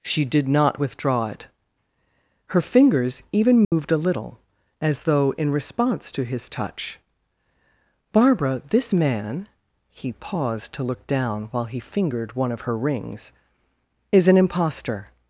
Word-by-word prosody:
She 155 -3 0
did 140 +2 +1
not 145 +1 +3
withdraw 130 -4 -1
it 105 - -12 1.0
her 180 -2 +4
fingers 135 - +4
even 230 +3 +5
moved 165 -7 +1
a 160 - +4
little 160 -8 -3 0.4
as 150 -4 -1
though 145 -4 +3
in 150 -2 -2
response 230 - -2
to 135 - -3
his 125 0 -6
touch. - - -7 1.1
"Barbara, 215 - +3
this 230 - +1
man" 145 - -1 0.4
he - - -8
paused 120 - -5
to 140 - -4
look 125 0 -6
down 120 -6 -2
while 120 +1 -4
he 120 +2 -8
fingered 120 - -4
one 130 -2 -1
of 115 -3 -7
her 120 -2 -3
rings 135 -3 -5 0.8
"is 190 -2 +6
an 185 0 +9
impostor. 160 - 0
140 Hz, 140 wpm, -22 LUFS, 125-180 Hz, 1.1 s, an